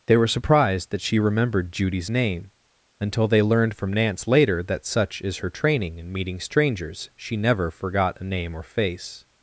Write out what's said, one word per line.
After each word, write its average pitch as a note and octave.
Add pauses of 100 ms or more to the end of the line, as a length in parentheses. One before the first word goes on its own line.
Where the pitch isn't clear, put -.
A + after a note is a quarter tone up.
They A#2
were A#2
surprised A#2+
that F#2+
she -
remembered G#2
Judy's F#2
name G#2 (500)
until G#2
they G#2+
learned A2+
from F#2+
Nance G#2+
later A2+
that F#2+
such -
is F#2+
her F#2
training G2+
in E2+
meeting F#2
strangers, A2
she -
never G#2
forgot G2
a F#2+
name F2
or D#2+
face. - (180)